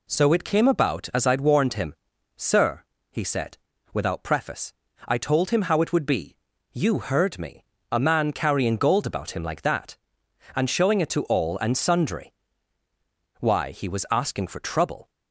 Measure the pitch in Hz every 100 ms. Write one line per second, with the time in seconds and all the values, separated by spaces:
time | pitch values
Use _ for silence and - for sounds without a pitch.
0 | _ - 147 175 - 202 247 247 101 82
1 | - 127 127 135 143 147 135 110 80 -
2 | _ _ _ _ - 208 120 71 _ _
3 | _ - 98 92 76 - _ _ _ 107
4 | 98 90 - 143 - - - _ _ _
5 | - 123 - 156 185 226 175 160 165 170
6 | 147 120 73 _ _ _ _ 120 190 156
7 | - 135 185 - 78 - _ _ _ 120
8 | 147 160 151 - 156 143 120 110 143 196
9 | 110 - 73 87 82 80 147 139 - -
10 | _ _ _ _ - 131 131 - 185 214
11 | 165 147 - 101 80 90 110 127 - 175
12 | 143 78 - _ _ _ _ _ _ _
13 | _ _ _ _ 117 98 69 - 95 95
14 | - 117 139 - 92 - - 151 175 -
15 | - _ _